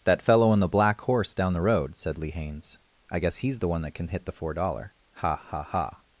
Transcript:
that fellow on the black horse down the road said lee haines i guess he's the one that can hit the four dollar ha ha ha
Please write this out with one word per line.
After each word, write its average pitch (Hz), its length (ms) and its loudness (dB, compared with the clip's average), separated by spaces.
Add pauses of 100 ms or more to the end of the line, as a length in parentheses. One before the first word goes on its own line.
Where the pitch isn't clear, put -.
that 90 180 4
fellow 113 280 6
on 107 100 6
the 95 80 4
black 104 340 2
horse 123 320 0
down 92 200 0
the 85 80 -2
road 80 360 0
said 78 200 -4
lee 78 140 -6
haines 76 460 -10 (340)
i 90 80 -4
guess 82 180 0
he's 127 220 -4
the 92 80 -2
one 82 160 -2
that 76 100 -8
can 87 140 -6
hit 90 180 -6
the - 60 -6
four 80 220 -8
dollar 82 400 -6 (220)
ha 78 320 -4
ha 76 160 -8
ha - 380 -6 (200)